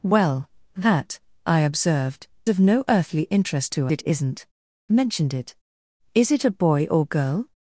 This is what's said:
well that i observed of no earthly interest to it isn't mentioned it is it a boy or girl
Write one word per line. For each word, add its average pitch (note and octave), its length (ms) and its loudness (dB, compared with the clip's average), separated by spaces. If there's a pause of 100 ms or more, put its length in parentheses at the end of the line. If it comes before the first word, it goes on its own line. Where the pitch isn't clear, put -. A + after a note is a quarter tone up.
well F3+ 460 0 (260)
that F#3+ 440 -2 (260)
i E3 160 2
observed D3 640 -2 (220)
of F#3+ 100 0
no G#3 300 4
earthly E3+ 420 0
interest F#3 420 -2
to C3+ 160 -2
it D3 160 -2
isn't C#3 400 -4 (440)
mentioned G#3+ 440 0
it B2+ 220 -10 (580)
is A#3+ 180 4
it C#4+ 120 -2
a C4 60 2
boy D#3 400 2
or D#3 160 2
girl D3+ 440 -2 (180)